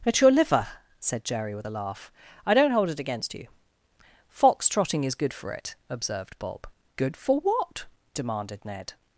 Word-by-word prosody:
"It's 235 -1 +3
your 265 0 +11
liver," 320 +3 +4 0.3
said 120 -2 -2
Jerry 110 -4 -4
with 105 +1 -9
a - - -6
laugh. 100 -2 -8 0.4
"I 210 - +6
don't 280 +1 +7
hold 215 -6 +3
it 155 -3 -6
against 130 -5 -4
you." - - -13 0.8
"Fox 265 -3 +6
trotting 170 -7 +1
is 130 -1 -1
good 140 -4 -2
for - - -10
it," - - -8
observed - - -6
Bob. - - -9 0.3
"Good 130 0 -2
for 265 +1 +2
what?" 415 +7 -1 0.3
demanded 105 -7 -6
Ned. 95 -3 -10
135 Hz, 175 wpm, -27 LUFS, -, 0.8 s, your